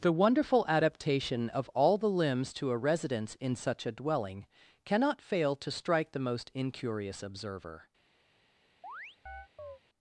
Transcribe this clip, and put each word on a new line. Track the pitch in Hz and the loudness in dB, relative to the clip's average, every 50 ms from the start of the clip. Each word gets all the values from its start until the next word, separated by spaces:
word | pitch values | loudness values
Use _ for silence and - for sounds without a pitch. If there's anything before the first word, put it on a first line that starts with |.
"The | - 175 | 4 4
wonderful | 165 160 196 220 254 302 294 - 262 240 196 | 4 6 6 6 6 4 4 4 4 4 4
adaptation | - 160 156 160 156 - _ - 156 139 139 - - 135 117 117 113 | 4 4 4 4 2 2 _ 0 0 0 2 0 0 0 0 0 0
of | - 135 127 - _ | -2 -4 -4 -2 _
all | 120 139 165 202 202 | 4 6 6 4 4
the | 220 214 | 2 0
limbs | 190 180 165 143 127 127 131 - - | 2 2 2 2 2 0 -2 -4 -4
to | - 147 131 | -4 -2 -2
a | 120 | -2
residence | 117 117 143 165 160 - 135 131 110 107 107 - | 0 2 2 0 2 0 -2 -2 -2 -4 -6 -8
in | - 135 131 127 | -6 -4 -4 -4
such | - - 135 117 - - | -2 -2 -4 -4 -2 -6
a | 123 | -8
dwelling | 110 - 127 151 156 135 104 95 95 98 101 _ _ _ - - _ _ _ | -8 -4 -2 -2 0 0 -2 -4 -8 -12 -14 _ _ _ -20 -20 _ _ _
cannot | - 202 214 269 294 285 - | 0 0 2 2 0 0 -4
fail | - - 208 180 156 139 143 | -6 -2 0 2 2 2 0
to | - - 151 | -2 -4 -8
strike | - - - - 170 160 160 _ | -8 -6 0 0 2 2 0 _
the | - 143 | -4 -4
most | 131 123 120 117 - - _ | -2 -2 -2 -4 -6 -8 _
incurious | 131 131 131 127 - - 120 110 107 101 98 98 - | -4 -4 -4 -4 -4 -6 -4 -4 -4 -6 -6 -8 -8
observer. | 101 101 98 98 107 104 98 92 - 82 80 78 - _ _ _ _ _ _ _ _ _ _ _ _ _ _ _ _ _ _ _ - 831 1077 1077 - 1077 - _ _ 784 784 - 784 _ _ - 587 571 539 523 _ _ _ _ | -10 -12 -10 -10 -8 -8 -8 -8 -10 -12 -14 -14 -18 _ _ _ _ _ _ _ _ _ _ _ _ _ _ _ _ _ _ _ -16 -14 -14 -12 -14 -16 -18 _ _ -14 -14 -14 -16 _ _ -18 -16 -16 -16 -18 _ _ _ _